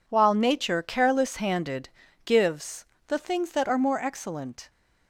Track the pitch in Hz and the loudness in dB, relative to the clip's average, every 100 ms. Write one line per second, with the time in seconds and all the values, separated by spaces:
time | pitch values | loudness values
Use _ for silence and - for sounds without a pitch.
0 | _ 220 214 208 233 294 - 170 165 - | _ 4 4 4 2 0 -2 -2 -2 2
1 | 254 269 262 - 214 180 147 131 131 _ | 2 2 0 -2 -2 -2 -2 -8 -10 _
2 | _ _ - 226 180 151 - - - _ | _ _ 2 4 4 0 -12 -14 -18 _
3 | _ 294 - 359 339 294 262 254 269 269 | _ -6 -4 -4 -2 -2 0 0 0 0
4 | 269 - - 156 131 120 - _ _ _ | -6 -8 -10 -8 -10 -12 -20 _ _ _